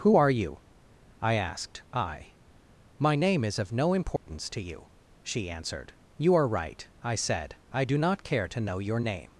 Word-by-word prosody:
Who 210 -1 +9
are 145 -7 +9
you?" 100 - -1 0.6
I 110 0 +4
asked. 95 -2 -4
I? - - -4 0.6
My 150 +1 +5
name 180 -2 +4
is 105 -1 -1
of 105 0 -3
no 160 +10 +3
importance 80 - -4
to 115 - -5
you," 90 -5 -11 0.3
she 90 - -3
answered. 80 -1 -7 0.2
You 180 +5 +6
are 150 -7 +6
right," 80 -8 -4 0.2
I - - -2
said, - - -1 0.2
I 135 +2 +1
do 140 +3 +2
not 180 +6 +2
care 145 -7 -1
to 120 - -5
know 95 -4 -3
your 110 +4 -1
name. 105 -7 -3
115 Hz, 185 wpm, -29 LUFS, 95-150 Hz, 0.6 s, Who